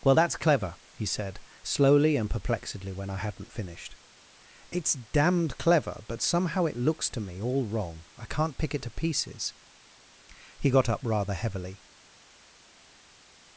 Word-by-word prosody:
"Well, 135 Hz, -1 st, +7 dB
that's 165 Hz, +3 st, +5 dB
clever," 110 Hz, -, +2 dB, 0.2 s
he 110 Hz, -, -5 dB
said, 100 Hz, -1 st, -3 dB, 0.2 s
slowly 145 Hz, +2 st, +6 dB
and 110 Hz, -6 st, 0 dB
perplexedly, 100 Hz, -3 st, -4 dB
when 100 Hz, +1 st, -7 dB
I 95 Hz, -, -5 dB
hadn't 105 Hz, +1 st, -7 dB
finished. 90 Hz, -7 st, -9 dB, 0.7 s
"It's 175 Hz, -2 st, +2 dB
damned 150 Hz, +4 st, +2 dB
clever, 170 Hz, -9 st, +2 dB
but 115 Hz, -, -7 dB
somehow 175 Hz, 0 st, +2 dB
it 150 Hz, -, -4 dB
looks 155 Hz, +6 st, +1 dB
to 115 Hz, -, -5 dB
me 95 Hz, -2 st, -8 dB
all 125 Hz, +2 st, 0 dB
wrong. 85 Hz, -7 st, -5 dB
I 115 Hz, -2 st, -12 dB
can't 155 Hz, 0 st, -2 dB
pick 155 Hz, -2 st, -2 dB
it 145 Hz, -, -2 dB
to 120 Hz, -, -7 dB
pieces." 165 Hz, -3 st, -2 dB, 1.0 s
He 140 Hz, -, +3 dB
got 130 Hz, -2 st, +5 dB
up 115 Hz, -, 0 dB
rather 105 Hz, -3 st, 0 dB
heavily. 95 Hz, -1 st, -6 dB
120 Hz, 150 wpm, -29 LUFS, 100-150 Hz, 1.0 s, Well